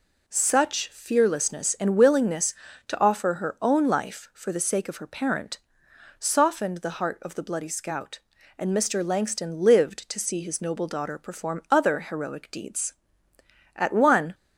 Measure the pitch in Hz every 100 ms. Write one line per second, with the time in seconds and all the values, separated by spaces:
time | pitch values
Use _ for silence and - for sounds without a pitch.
0 | _ _ _ - - 254 302 - - -
1 | - 233 220 151 - 151 - - 196 196
2 | 254 294 220 165 - - - - - -
3 | 208 208 180 170 196 - 233 294 285 151
4 | - - - - - 175 - 196 196 -
5 | 160 - 269 185 - - _ _ _ -
6 | - _ - - 311 330 196 175 170 160
7 | 175 - 175 - 160 170 156 - - 156
8 | - - _ _ _ - 185 196 214 196
9 | 175 185 208 - 170 160 196 226 143 -
10 | - - - 175 170 160 170 165 170 151
11 | 147 151 - 180 160 165 _ 311 196 151
12 | - 156 139 143 - - - - - _
13 | _ _ _ _ _ _ _ - - 208
14 | 294 220 156 - _